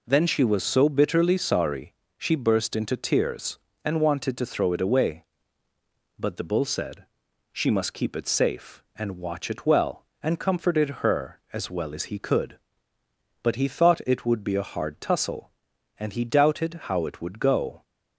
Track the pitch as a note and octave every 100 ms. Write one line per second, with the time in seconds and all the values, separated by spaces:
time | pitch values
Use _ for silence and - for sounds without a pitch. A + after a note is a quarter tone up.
0 | - C#3 E3+ - A#2+ G2+ - C3 D3 C#3
1 | D3 E3 F3 F#3 - F2+ D#2+ C#2 C#2+ _
2 | _ _ - D#3+ A#2 A2 - A2 G#2+ B2+
3 | - C#3 D#2 A#1 - - _ _ D3+ D#3+
4 | D#3 C#3+ - B2 B2+ - F#2 F2 F#2+ C3
5 | G#2 D#2 _ _ _ _ _ _ _ _
6 | _ - G#2+ F2 E2 G#2+ C#3 - C#2 C2
7 | - _ _ _ _ - C#3+ G#2 F2+ -
8 | D#2+ D#2 - - A2+ C2 - - _ -
9 | G#2 F2+ F2 E2+ - G#2+ D3+ C#3+ D2 -
10 | _ _ D3+ E3+ - F3+ - D#3 C#3+ C3+
11 | A#2 E2 C2 - _ A2 - F2+ D#2 D#2+
12 | - G#2 - B2 C#2+ - _ _ _ _
13 | _ _ _ _ A#2+ A#2 C3+ - F3 E3
14 | - B2+ A#2+ A#2 G#2 G2 - F#2 D#2 D2+
15 | - F3+ - C2 - _ _ _ _ _
16 | G#2+ A#2 A#2+ C#3+ D3 - E3 E3 - F#2
17 | D#2+ - E2+ G#2+ C3+ A2+ C2+ - _ _
18 | _